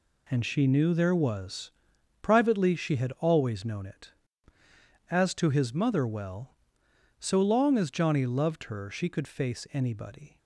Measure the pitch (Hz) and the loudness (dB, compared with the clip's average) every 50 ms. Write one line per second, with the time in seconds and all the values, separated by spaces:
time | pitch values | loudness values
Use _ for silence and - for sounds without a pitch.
0 | _ _ _ _ _ - 135 123 113 - - 143 139 135 131 143 156 170 175 165 | _ _ _ _ _ -4 -2 -2 -2 -2 0 2 2 4 4 4 2 2 2 2
1 | 170 175 180 175 151 123 107 98 95 92 - - - - _ _ _ _ _ _ | 2 2 2 2 0 0 -2 -4 -8 -10 -12 -12 -14 -16 _ _ _ _ _ _
2 | _ _ _ _ - - 214 233 226 226 220 196 190 180 180 151 - - 156 117 | _ _ _ _ 2 4 4 4 6 4 2 2 2 2 2 0 -2 -2 -2 -2
3 | 131 127 - _ 170 165 170 156 135 123 113 95 98 113 107 101 95 92 - _ | -2 -4 -4 _ 2 4 4 4 4 2 -4 -4 -6 -6 -6 -6 -10 -12 -16 _
4 | - - _ _ _ _ _ _ _ - _ _ _ _ - - _ _ _ _ | -20 -20 _ _ _ _ _ _ _ -20 _ _ _ _ -20 -20 _ _ _ _
5 | _ _ 170 180 190 180 - - 170 156 131 147 135 117 117 160 214 254 220 165 | _ _ 0 0 0 0 0 0 0 2 2 2 0 0 -2 -2 -2 0 0 0
6 | 127 117 107 107 101 95 92 98 131 - _ _ _ _ _ _ _ _ _ _ | -2 -2 -4 -6 -8 -8 -10 -12 -12 -14 _ _ _ _ _ _ _ _ _ _
7 | _ _ _ _ - - 190 190 196 202 214 247 277 294 277 226 185 143 - - | _ _ _ _ -4 0 2 2 2 2 2 2 4 4 4 2 0 -2 0 0
8 | 170 160 151 143 131 123 120 127 151 165 156 - - - 110 101 98 101 - - | 2 2 2 2 0 0 0 0 0 0 -2 -6 -12 -12 -10 -10 -10 -10 -8 -6
9 | - - - 165 139 - - - 139 127 120 - - - - 139 127 123 113 101 | -6 -4 -4 -6 -8 -8 -6 -6 -4 -4 -4 -8 -12 -8 -4 -2 -2 -2 -4 -6
10 | 107 104 - - 147 - _ _ _ | -10 -14 -14 -18 -20 -20 _ _ _